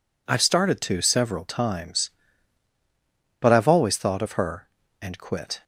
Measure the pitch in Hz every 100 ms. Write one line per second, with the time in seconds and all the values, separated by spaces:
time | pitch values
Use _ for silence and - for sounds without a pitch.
0 | _ _ - 127 - 175 190 127 - 92
1 | - 123 117 90 - - 117 90 80 -
2 | - _ _ _ _ _ _ _ _ _
3 | _ _ _ _ 120 117 131 170 110 -
4 | 101 98 107 - 87 82 _ _ _ _
5 | 98 90 - 90 - -